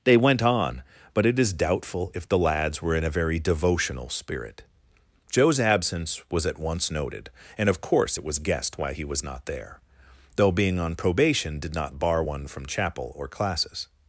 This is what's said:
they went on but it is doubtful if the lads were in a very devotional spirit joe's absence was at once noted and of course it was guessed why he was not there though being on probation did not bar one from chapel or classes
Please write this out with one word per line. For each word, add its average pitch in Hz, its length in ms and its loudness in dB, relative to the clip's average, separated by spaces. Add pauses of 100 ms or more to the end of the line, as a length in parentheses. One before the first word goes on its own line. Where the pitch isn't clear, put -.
they 123 140 8
went 123 240 6
on 101 420 2 (300)
but 107 120 4
it 120 120 4
is 113 160 2
doubtful 90 600 -2
if 87 120 -8
the 95 100 2
lads 78 440 0
were 82 140 0
in 80 80 0
a 80 60 0
very 82 300 0
devotional 80 680 0
spirit - 540 -10 (680)
joe's 139 300 4
absence 95 720 0
was 82 160 -2
at - 140 -4
once 80 320 -2
noted 64 380 -6 (280)
and 104 120 2
of 90 120 0
course - 360 2
it - 80 -10
was 76 160 -6
guessed 78 400 -4
why 71 140 -4
he 71 120 -8
was 69 200 -4
not 67 220 -12
there 64 340 -10 (560)
though 101 160 6
being 92 280 2
on 85 160 -2
probation 90 640 0
did 76 140 -6
not 71 260 -6
bar 82 240 2
one 71 260 -4
from 67 180 -12
chapel 67 500 -6
or 71 120 -8
classes - 600 -4 (220)